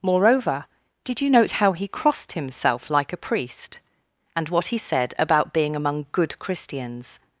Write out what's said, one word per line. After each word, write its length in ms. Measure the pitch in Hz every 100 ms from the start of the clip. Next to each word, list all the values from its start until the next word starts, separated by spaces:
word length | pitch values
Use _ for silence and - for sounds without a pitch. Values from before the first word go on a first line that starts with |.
Moreover, 600 | 185 185 208 262 180 139 - _ _ _
did 180 | - 247
you 80 | 277
note 220 | 262 214
how 200 | - 202
he 160 | 165 196
crossed 460 | - 294 - -
himself 560 | 170 135 - 139 123 -
like 240 | 147 139
a 40 | -
priest, 640 | - 214 123 - - - _ _ _ _ _
and 140 | 165 156
what 180 | 170 180
he 100 | 233
said 360 | - 139 123 -
about 360 | 156 156 -
being 220 | 165 151
among 320 | 151 147 147 147
good 260 | - 160 -
Christians? 840 | - 180 - 139 123 120 117 - _ _